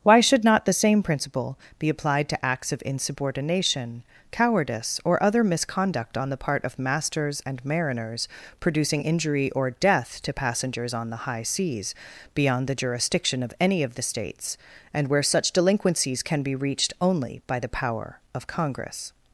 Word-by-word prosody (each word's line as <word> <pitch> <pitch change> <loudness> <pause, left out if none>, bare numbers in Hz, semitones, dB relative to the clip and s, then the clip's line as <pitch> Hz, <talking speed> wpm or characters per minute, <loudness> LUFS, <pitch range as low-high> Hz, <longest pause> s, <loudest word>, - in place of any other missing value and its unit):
Why 220 +2 +10
should 240 +1 +6
not 220 -1 +6
the 190 - +4
same 210 +2 +5
principle 135 -5 -3 0.2
be 155 - -2
applied 150 -2 +1
to - - -2
acts 130 +2 -1
of 145 - -4
insubordination, 135 -1 -1 0.3
cowardice, 155 - +1
or 175 - +3
other 220 +4 +5
misconduct 180 - -1
on 135 +1 -3
the 135 - -6
part 145 -3 -1
of 125 +1 -7
masters 145 +2 -1
and 135 -1 -6
mariners 125 -8 -2 0.4
producing 155 -3 +1
injury 150 -4 0
or 130 -1 -1
death 170 0 +2
to 145 - -3
passengers 120 -2 -3
on 115 0 -5
the 115 0 -9
high 115 -3 -4
seas, 120 - -2 0.4
beyond 135 -3 +2
the 135 - -2
jurisdiction 125 +3 0
of 120 -3 -5
any 180 -4 +3
of 120 -3 -6
the 130 - -7
States, - - -4 0.4
and 145 -2 0
where 145 +1 +3
such 140 - +4
delinquencies 180 - +3
can 155 -3 -1
be 135 -1 -3
reached 135 0 0
only 175 -10 0
by 125 -1 -2
the 125 - -5
power 115 -2 -5
of - - -8
Congress? - - -5
140 Hz, 170 wpm, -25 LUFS, 125-170 Hz, 0.4 s, Why